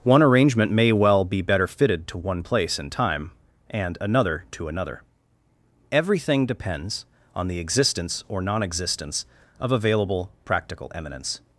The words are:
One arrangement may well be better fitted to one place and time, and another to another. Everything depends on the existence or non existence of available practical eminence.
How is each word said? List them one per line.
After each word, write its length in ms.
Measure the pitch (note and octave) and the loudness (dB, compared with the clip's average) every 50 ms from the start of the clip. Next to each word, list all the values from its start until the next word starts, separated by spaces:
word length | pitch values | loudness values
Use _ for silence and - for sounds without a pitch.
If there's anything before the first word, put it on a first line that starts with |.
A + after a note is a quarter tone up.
| _ | _
One 200 | A#2+ B2+ D3+ D#3 | 6 6 8 8
arrangement 480 | C#3 B2 B2+ C#3 D3 B2 A2+ G#2+ - | 8 6 6 6 6 6 4 2 4
may 200 | G2+ A2 A#2 A#2 | 4 4 4 4
well 340 | A2 G#2 G#2 G#2 G2+ G2 F#2+ | 4 6 6 6 6 4 2
be 180 | F#2 G2+ G2 F2+ | 0 -2 -4 0
better 240 | - G2 F#2+ F#2 | 2 2 2 2
fitted 400 | F2+ - - C#3+ B2+ F#2+ D#2+ E2 | 0 2 0 2 2 2 -2 -4
to 100 | - - | -10 -12
one 240 | F2 E2+ F#2+ F#2 F2 | -8 -6 -4 -6 -6
place 400 | E2 - B2 A2+ F2 D#2+ - - | -4 -2 -2 -2 0 -2 -4 -8
and 100 | D2 C#2 | -8 -8
time, 420 | - - B2 F#2+ D#2 D2 D2+ E2 - _ _ _ _ _ _ _ | -4 -2 -2 -2 -2 -4 -6 -10 -14 _ _ _ _ _ _ _
and 280 | - G#2+ F#2+ F2 E2+ - | -6 -4 -4 -4 -6 -6
another 460 | G2+ G2+ A2 C3 A#2 F2+ D#2+ D#2 - - | -4 0 0 0 0 0 -2 -4 -8 -14
to 180 | - - F2 D#2 | -12 -10 -8 -8
another. 320 | D#2+ F#2 F2+ D2+ A#1+ - _ _ _ _ _ _ _ _ _ _ _ _ _ _ _ _ _ _ | -6 -6 -8 -8 -10 -14 _ _ _ _ _ _ _ _ _ _ _ _ _ _ _ _ _ _
Everything 540 | - D3 E3 F#3+ G#3 F3 - - C#3+ C#3 C3 | 0 0 2 2 -2 0 0 0 2 2 2
depends 580 | A#2+ A#2+ - - G2+ E2+ D2 D#2+ G#2 - - - _ _ _ _ _ _ | 0 -2 -6 -4 -6 -6 -6 -6 -8 -10 -10 -12 _ _ _ _ _ _
on 120 | - F2+ | -6 -4
the 120 | F2+ F2+ F2 | -4 -4 -6
existence 640 | E2+ E2 - A#2+ C#3 - - - F2 E2+ - - - _ | -6 -2 0 2 2 2 0 -4 -6 -6 -8 -10 -10 _
or 120 | G#2 F#2+ | -6 -6
non 200 | F#2 G2 G#2 A2 | -4 -2 -2 -2
existence 640 | G#2+ F2+ E2 E2+ F2+ E2 - - D#2 D2 C#2+ - - _ _ _ _ _ _ _ | -4 -4 -4 -6 -4 -6 -6 -6 -8 -8 -8 -10 -10 _ _ _ _ _ _ _
of 120 | - B2 | -2 -2
available 580 | C3 A#2 G#2+ A2 G#2+ G#2+ G2+ F2+ G2 F2+ F2+ - _ _ _ | -2 0 2 2 2 2 0 -2 -2 -4 -4 -8 _ _ _
practical 440 | - F#2+ E2+ - - F2 - C2+ - - | -2 -2 -2 -2 -8 -14 -14 -14 -12 -12
eminence. 460 | E2 D#2 C#2+ C2+ B1+ - - - - _ _ _ | -12 -10 -10 -12 -10 -10 -10 -10 -12 _ _ _